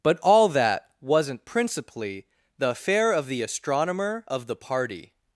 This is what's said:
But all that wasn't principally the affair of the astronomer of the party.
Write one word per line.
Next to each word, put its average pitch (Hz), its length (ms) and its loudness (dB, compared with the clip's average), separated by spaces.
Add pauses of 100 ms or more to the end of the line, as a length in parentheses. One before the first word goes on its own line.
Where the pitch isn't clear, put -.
But 175 180 2
all 214 280 6
that 120 380 0 (120)
wasn't 139 460 0
principally 113 800 -6 (300)
the 131 140 0
affair 214 400 0
of 151 160 0
the 131 140 -4
astronomer 180 840 -4
of 127 200 -6
the 113 80 -4
party. 123 580 -6 (220)